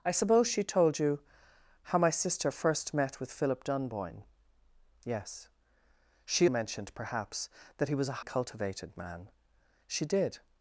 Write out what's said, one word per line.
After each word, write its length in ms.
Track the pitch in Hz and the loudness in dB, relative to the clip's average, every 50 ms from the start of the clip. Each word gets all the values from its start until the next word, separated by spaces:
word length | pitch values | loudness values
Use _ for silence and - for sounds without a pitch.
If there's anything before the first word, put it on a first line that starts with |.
| _ | _
I 80 | 180 | 0
suppose 360 | 180 - 214 202 226 233 240 | 0 2 4 6 6 6 6
she 160 | 233 - 214 196 | 4 0 -2 -2
told 340 | - - 190 170 160 151 | 2 4 6 6 6 6
you 220 | - 151 147 143 143 _ _ - - - - - - _ _ _ _ _ | 4 2 2 2 0 _ _ -20 -20 -20 -20 -20 -20 _ _ _ _ _
how 140 | - - | 0 2
my 120 | 175 170 165 | 4 4 4
sister 420 | 156 - - 180 - - - 147 | 4 2 -2 -2 -2 0 0 -2
first 420 | - - - 165 156 - - - - | -2 2 2 2 2 2 -4 -2 0
met 260 | 147 139 131 - - | 0 0 0 -2 -8
with 120 | 131 - | -10 -10
Philip 340 | - - 156 135 131 131 - | -4 -2 0 0 0 -2 -2
Dunboyne?" 580 | 147 139 139 135 123 113 104 95 85 69 104 101 - _ _ _ _ _ _ _ _ _ - - _ _ _ - | -4 -2 -2 -2 -4 -4 -4 -6 -6 -8 -12 -18 -20 _ _ _ _ _ _ _ _ _ -20 -20 _ _ _ -6
"Yes." 440 | 113 120 107 92 - - - - _ _ _ _ _ _ _ _ _ _ _ _ _ _ _ _ | -6 -6 -6 -6 -10 -16 -16 -20 _ _ _ _ _ _ _ _ _ _ _ _ _ _ _ _
"She 240 | - - - 180 175 | -4 2 4 4 4
mentioned, 460 | 127 120 110 107 - - 101 - _ | 4 0 -4 -4 -8 -10 -10 -12 _
perhaps, 560 | - 113 - 123 113 101 - - - - - _ - - - _ | -10 -8 -6 -4 -6 -6 -6 -8 -10 -10 -12 _ -20 -20 -20 _
that 120 | - 143 135 | -4 -2 -2
he 60 | 147 | 0
was 140 | 135 139 127 | -2 -2 -2
a 160 | 120 - | -4 -8
cultivated 760 | - - - 131 123 - - 104 104 98 95 - 90 82 - | -10 -4 -4 -4 -4 -4 -6 -6 -6 -6 -6 -8 -12 -14 -12
man?" 340 | - 87 90 85 85 95 - _ _ _ _ _ _ _ _ _ _ _ _ | -12 -12 -10 -10 -12 -14 -18 _ _ _ _ _ _ _ _ _ _ _ _
"She 180 | - - 160 | -6 -6 -2
did." 320 | 151 196 196 175 117 - - _ _ _ _ | 0 2 2 2 0 -2 -8 _ _ _ _